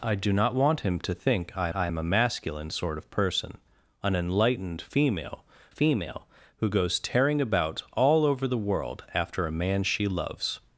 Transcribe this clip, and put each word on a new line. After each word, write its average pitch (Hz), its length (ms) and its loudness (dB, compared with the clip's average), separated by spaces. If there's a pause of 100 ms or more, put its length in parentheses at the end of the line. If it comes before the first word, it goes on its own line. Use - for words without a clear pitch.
I 113 120 0
do 98 180 0
not 107 220 2
want 147 260 2
him 90 200 0
to - 120 -2
think 92 420 0
I 90 180 0
I 92 140 0
am 85 100 -2
a 82 60 -2
masculine 82 680 0
sort 78 280 -4
of - 100 -14
person, - 500 -2 (440)
an 98 140 0
enlightened 92 680 0
female 120 640 -2 (240)
female 139 580 -2 (300)
who 110 120 -2
goes 92 300 2
tearing 143 420 2
about 90 520 0
all 151 320 4
over 131 240 0
the 123 100 0
world 85 460 -2 (100)
after 87 320 0
a 78 60 -2
man 92 320 0
she 101 240 -2
loves." - 500 -4 (180)